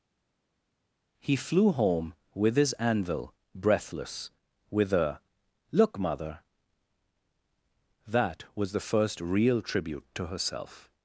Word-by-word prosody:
He 140 Hz, -, +1 dB
flew 190 Hz, -, +4 dB
home 85 Hz, -, +1 dB, 0.2 s
with 110 Hz, +3 st, +2 dB
his 145 Hz, -2 st, +5 dB
anvil, 110 Hz, -6 st, -1 dB, 0.2 s
breathless, -, -, -1 dB, 0.4 s
with 105 Hz, -1 st, +1 dB
a 75 Hz, -6 st, +1 dB, 0.5 s
"Look, 220 Hz, -1 st, +4 dB
mother!" 80 Hz, -4 st, -4 dB, 1.7 s
That -, -, 0 dB
was 100 Hz, -2 st, -3 dB
the 105 Hz, -, -1 dB
first 110 Hz, -3 st, 0 dB
real 110 Hz, +7 st, +3 dB
tribute 80 Hz, -6 st, -4 dB
to -, -, -4 dB
herself. -, -, -5 dB
105 Hz, 105 wpm, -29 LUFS, 90-120 Hz, 1.7 s, his